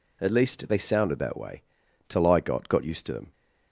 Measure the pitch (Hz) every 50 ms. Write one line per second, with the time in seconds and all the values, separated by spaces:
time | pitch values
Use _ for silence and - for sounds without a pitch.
0 | _ _ _ _ 92 95 110 120 131 131 - - - - 107 95 - - 107 107
1 | 107 87 71 - - - - - 53 50 - - _ _ _ _ _ _ _ _
2 | _ _ - 95 85 87 87 82 80 - 65 - - - - - - 78 82 -
3 | - - 65 52 - - _ _ _ _ _ _ _ _